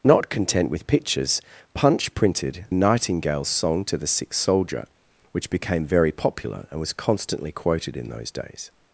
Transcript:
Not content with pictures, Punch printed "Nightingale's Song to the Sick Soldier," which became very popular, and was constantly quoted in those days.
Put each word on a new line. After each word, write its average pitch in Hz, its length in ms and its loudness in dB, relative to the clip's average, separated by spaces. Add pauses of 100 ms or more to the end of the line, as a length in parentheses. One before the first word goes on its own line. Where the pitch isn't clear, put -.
Not 131 260 6
content 87 420 0
with 87 160 -6
pictures, - 540 0 (340)
Punch - 400 2
printed 85 580 0
"Nightingale's 90 760 2
Song 85 380 0
to - 120 -2
the 76 80 -6
Sick - 280 -4
Soldier," 90 540 0 (440)
which - 180 -4
became 87 340 0
very 80 280 4
popular, - 580 -4
and 78 100 -8
was 80 140 -6
constantly - 580 -2
quoted 80 460 -2
in 58 120 -8
those 57 200 -10
days. - 400 -12 (240)